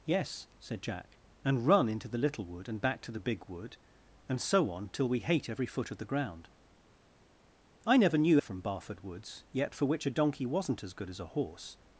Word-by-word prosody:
"Yes," - - -1
said - - -8
Jack, - - -8 0.2
"and 135 -2 +2
run 195 -8 +8
into 110 0 -4
the 120 - -4
little 135 -5 0
wood 90 +2 -12
and 110 -3 -6
back 130 - +1
to - - -9
the 110 - -7
big 120 -2 -4
wood, 90 -2 -11 0.5
and 130 -2 -2
so 195 - +4
on 95 +3 -8
till 130 +7 0
we 125 0 +1
hate 160 -1 +1
every 120 +3 -2
foot 125 0 -5
of - - -7
the - - -8
ground. 115 -13 -4 1.4
I 250 +4 +8
never 180 -10 +7
knew 155 0 +7
from 95 -9 -3
Barford 100 +1 -6
Woods 95 +2 -11
yet 135 +1 -1
for 145 - +1
which 150 +1 0
a - - +2
donkey 150 0 +1
wasn't 135 - -1
as 95 -2 -9
good 95 -1 -9
as 90 - -10
a - - -8
horse." - - -5
125 Hz, 215 wpm, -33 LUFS, 100-145 Hz, 1.4 s, run